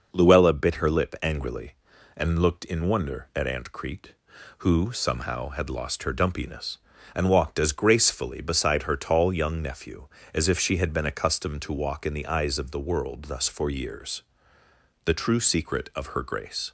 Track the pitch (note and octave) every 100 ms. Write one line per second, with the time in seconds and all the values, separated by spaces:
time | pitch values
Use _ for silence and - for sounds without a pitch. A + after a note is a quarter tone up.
0 | _ F#2 F2+ F#2 F2+ D2 E2+ - D#2 D#2+
1 | - - D#2+ D2+ B1+ A#1 A#1 _ _ -
2 | - - D#2 E2 F2 E2 - E2+ F2 G#2+
3 | D2 B1 - D2+ C2 B1+ A#1+ - C#2+ C#2+
4 | - _ _ - - - F#2+ E2 G#2 B2
5 | - A#1+ B1 A#1+ C2 C#2+ C2+ B1 B1 -
6 | - C2+ F2+ - - - - - _ -
7 | - - F#2 F#2+ D#2 - D2+ - G#2+ A#2
8 | - - B1 C2+ C#2+ E2 E2 D2+ - C#2+
9 | - E2 F2+ F2 D#2 E2 C#2+ - - G1+
10 | - - - - E2+ F2 - F#2 E2+ D#2
11 | D2+ - D#2+ - E2 D2 - C#2 C#2+ C#2+
12 | D#2 D2 C#2 D#2+ D2 C#2+ C#2 C#2+ C#2+ E2
13 | C2 C2 D2 C#2 - - D2+ C2+ A#1+ G#1
14 | - - _ _ _ _ _ _ _ _
15 | - D#2+ - A#2 - E2+ - B1+ - D2+
16 | C#2 C2+ A#1+ G#1+ G1+ - -